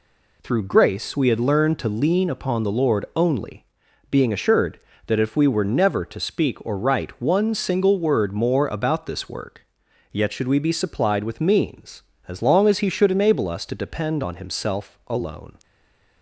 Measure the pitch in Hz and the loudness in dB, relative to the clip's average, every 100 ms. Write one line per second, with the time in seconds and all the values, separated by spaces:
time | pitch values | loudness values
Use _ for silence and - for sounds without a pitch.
0 | _ _ _ _ - 117 95 202 160 98 | _ _ _ _ -2 -2 2 4 4 0
1 | - - 127 113 123 147 156 156 117 104 | -6 0 2 2 2 2 2 0 -2 0
2 | 147 180 185 131 131 117 107 107 131 104 | 0 2 0 -4 -2 -2 0 0 2 0
3 | - - 175 127 - - _ _ _ _ | -2 0 0 0 -6 -14 _ _ _ _
4 | _ 139 123 98 - 208 87 - _ _ | _ 2 2 0 2 2 0 -6 _ _
5 | - 110 110 156 143 107 101 127 190 120 | -2 0 2 2 2 2 0 2 2 0
6 | 85 - - - 151 95 - 101 117 139 | -6 -8 -8 -2 -2 -2 -8 -2 0 -2
7 | - - 127 190 220 214 - 185 190 196 | -4 -6 -2 0 0 -2 -2 0 2 2
8 | 160 131 101 101 120 131 143 107 120 160 | 0 0 0 0 0 0 0 -2 -2 -2
9 | - - - - - - _ _ _ _ | -4 -10 -8 -12 -12 -18 _ _ _ _
10 | _ 101 104 - 127 139 156 165 175 - | _ -2 -2 0 0 0 0 -2 -4 -2
11 | 110 104 107 - 165 208 101 - - - | 0 0 -2 -2 2 2 0 -8 -20 -20
12 | _ _ - 90 120 175 208 196 196 - | _ _ -14 -2 2 4 4 2 -2 2
13 | 196 190 208 170 92 87 - 98 98 - | 2 4 2 2 0 -6 -8 -8 -6 -4
14 | 160 156 95 87 92 - 110 98 - _ | -2 -2 -4 -8 -8 -4 -2 -4 -6 _
15 | _ 120 80 80 80 - _ _ _ _ | _ -4 -4 -10 -16 -20 _ _ _ _
16 | _ _ | _ _